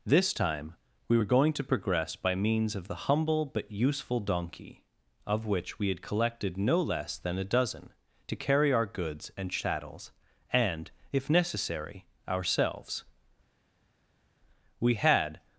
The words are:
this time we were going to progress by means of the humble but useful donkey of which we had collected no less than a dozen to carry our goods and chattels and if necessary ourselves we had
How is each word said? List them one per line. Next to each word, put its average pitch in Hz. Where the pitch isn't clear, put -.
this 156
time 80
we 117
were 113
going 131
to 143
progress 92
by 92
means 110
of 90
the -
humble 156
but -
useful 120
donkey 87
of 110
which 98
we 101
had 92
collected 104
no 127
less 85
than 87
a 95
dozen 110
to -
carry 143
our 113
goods 80
and 95
chattels 82
and 90
if 135
necessary 92
ourselves -
we 120
had 98